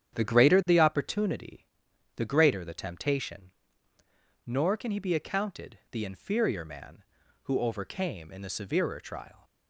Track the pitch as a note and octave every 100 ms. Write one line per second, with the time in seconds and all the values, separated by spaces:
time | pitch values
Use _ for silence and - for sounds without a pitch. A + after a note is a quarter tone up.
0 | _ - A2+ A#2 C#3 F#3 F3+ E3+ D#3 -
1 | - - G#3 A#2 - - _ _ _ _
2 | _ - A2 C#3 D#3 G2 E2+ E2+ F2+ F2
3 | C#3+ C#3 - - F#2 _ _ _ _ _
4 | _ _ _ _ - B2+ E3+ G#3+ A#3 G3+
5 | F#3 D#3+ - G3 G#3 - E2 A2 _ A2+
6 | G2+ F#2+ - G#3+ G3+ F#2+ D#2+ D2 A#1+ F2
7 | _ _ _ _ - C3 A#2+ G#2 F#2+ -
8 | F#3 F#2+ D#2+ F#2+ G2 - G2+ E3 D3+ D2+
9 | - C#2+ A1+ - _ _